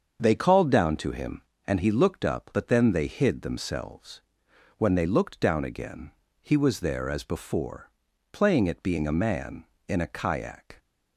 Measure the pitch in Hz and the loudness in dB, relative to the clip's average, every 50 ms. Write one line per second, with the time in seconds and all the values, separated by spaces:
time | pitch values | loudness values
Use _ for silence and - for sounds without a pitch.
0 | _ _ _ _ 117 113 113 - - 180 185 196 190 139 127 117 87 78 78 - | _ _ _ _ 2 2 2 4 4 4 6 6 6 4 4 4 4 2 0 -2
1 | - 71 62 64 65 62 - - _ _ _ _ _ - 101 90 85 110 104 120 | -4 -6 -6 -6 -8 -8 -10 -12 _ _ _ _ _ -2 0 2 2 2 4 4
2 | 175 196 190 _ - 82 64 62 _ - - 107 - - 123 120 120 117 90 82 | 2 2 2 _ -4 -4 -4 -4 _ -4 -4 -4 0 2 2 4 4 4 4 2
3 | 73 69 - - 143 117 76 62 - - 62 117 - - 85 64 55 - - - | -2 -2 -2 0 0 0 0 -2 -6 -8 -8 -6 -6 -6 -6 -6 -8 -10 -14 -18
4 | _ - - - _ _ _ _ _ _ _ _ _ _ _ _ 110 104 92 90 | _ -20 -20 -20 _ _ _ _ _ _ _ _ _ _ _ _ 2 2 4 2
5 | 85 85 104 165 202 - - _ - 101 82 76 67 64 57 - - - - - | 2 2 2 0 0 0 -4 _ 0 0 2 0 -4 -6 -8 -10 -10 -10 -12 -14
6 | 71 73 _ _ _ _ _ _ _ - 151 147 143 139 107 - 90 78 67 64 | -16 -18 _ _ _ _ _ _ _ 0 0 2 2 2 0 0 -4 -4 -2 -2
7 | 65 67 73 73 - - 82 - - - - 90 67 62 - - - _ _ _ | -4 -4 -4 -6 -6 -6 -8 -8 -6 -6 -4 -4 -4 -6 -10 -16 -20 _ _ _
8 | _ _ _ _ _ _ - - 208 208 185 277 143 85 78 _ - 95 87 80 | _ _ _ _ _ _ -2 0 2 2 4 4 2 2 0 _ -4 -2 -2 0
9 | 76 73 76 82 107 113 95 65 67 60 - 85 82 _ _ _ _ - 101 90 | 0 0 0 0 0 0 -2 -4 -6 -10 -12 -14 -18 _ _ _ _ -4 -2 -2
10 | 82 - - - - 95 80 64 55 57 - - _ _ - _ _ _ _ _ | -2 -4 -6 -6 -4 -4 -4 -4 -6 -10 -14 -18 _ _ -20 _ _ _ _ _
11 | _ _ _ | _ _ _